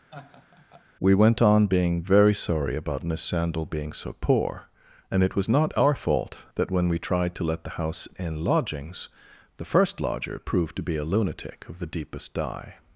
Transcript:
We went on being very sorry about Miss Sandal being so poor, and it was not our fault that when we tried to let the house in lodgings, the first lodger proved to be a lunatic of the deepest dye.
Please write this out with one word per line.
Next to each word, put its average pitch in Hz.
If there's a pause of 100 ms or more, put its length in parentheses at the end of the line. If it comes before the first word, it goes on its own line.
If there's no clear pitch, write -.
(1000)
We 98
went 107
on 107
being 87
very 104
sorry 76
about 76
Miss 82
Sandal 82
being 76
so -
poor, - (420)
and 95
it 92
was 98
not 139
our 139
fault - (160)
that -
when 90
we 85
tried 90
to 90
let 80
the -
house 80 (100)
in 80
lodgings, 90 (500)
the 82
first -
lodger 55
proved -
to 90
be 78
a 73
lunatic 92
of 90
the 87
deepest 76
dye. 62 (180)